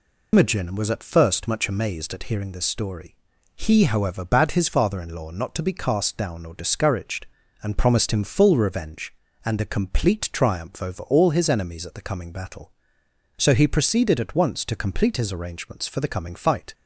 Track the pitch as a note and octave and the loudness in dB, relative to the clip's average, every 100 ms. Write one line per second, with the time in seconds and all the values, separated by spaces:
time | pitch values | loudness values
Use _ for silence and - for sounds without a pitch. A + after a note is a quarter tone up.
0 | _ _ _ G#3+ A#2+ G#2 F2 G2 G#2+ A2+ | _ _ _ 4 6 0 -2 -4 -4 -4
1 | - E3+ A#2 - - A2+ - G2 A2 E2+ | 2 4 4 2 -4 -4 -4 -2 -4 -4
2 | D#2 F#2 - G#2+ G2 F2+ - - G2+ F2 | -8 -8 -4 -4 -4 -6 -6 -4 -6 -6
3 | D#2 _ _ _ _ - - A3 D#3+ A2 | -14 _ _ _ _ -4 4 6 6 2
4 | G2 F2+ F2 B2 D3+ - - C#3 G#2+ F#2+ | 0 -4 0 2 2 0 0 2 0 -2
5 | E2+ E2 D#2+ F2 A#2+ - D#3+ F#3 - G#2 | -8 -10 -8 -6 -6 -4 -4 -2 -2 -2
6 | - - G2 E2+ E2 E2+ E2+ - D3+ A2 | -2 -4 -6 -6 -12 -8 -6 0 0 0
7 | - - - _ _ _ G#2 - C3 A#2+ | -4 -12 -12 _ _ _ -2 2 4 4
8 | - A2 G2+ - G#3 C#3+ G2+ F2+ D#2 D#2 | 2 0 -2 4 4 4 2 -2 -10 -12
9 | - _ _ _ A2 A2 G#2+ - F#2+ - | -16 _ _ _ -4 -4 -2 -2 0 2
10 | - G#3+ - - B2 F2 E2 - F#2 F2+ | 4 2 -4 0 0 0 -8 -10 -10 -8
11 | - C#3+ F3+ D3+ E3+ A#2+ F2 E2 E2+ - | 2 4 4 2 0 0 -2 -8 -12 -12
12 | - F#2 E2+ F2+ F#2 - - _ _ _ | -8 -8 -8 -10 -12 -14 -20 _ _ _
13 | _ _ _ - - A#2+ D3 D#3 - A#3 | _ _ _ 0 4 6 4 4 0 2
14 | A3 D3 A2+ E3 D#3+ - - A2 G2+ - | 2 0 0 0 0 -2 -6 -4 -2 2
15 | A#3+ E3 G#2+ F2+ F2 F2 - - - - | 0 0 -4 -4 -8 -10 -14 -10 -6 -4
16 | B2 G2+ E2+ E2+ E3 A#2 - - | -4 -4 -6 -2 -2 -2 -6 -20